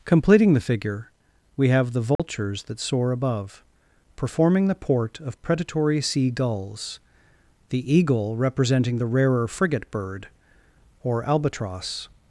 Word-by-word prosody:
Completing 195 +4 +7
the 135 - +5
figure, 105 -2 -4 0.4
we 135 -1 +3
have 130 -1 +3
the 125 - 0
vultures 115 -7 -3
that 110 - -11
soar 125 -1 -1
above, 120 -6 -4 0.5
performing 170 +8 +2
the 190 - +1
port 120 -5 -2
of 130 -7 -11
predatory 155 -3 0
sea 130 -1 +1
gulls; 110 -5 -5 0.7
the 125 +2 -2
eagle 130 - +3
representing 125 -1 +1
the 120 - -1
rarer 125 0 +2
frigate 155 - -2
bird, 100 -2 -8 0.7
or 120 -2 -2
albatross. 135 -11 -3
125 Hz, 125 wpm, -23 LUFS, 115-145 Hz, 0.7 s, Completing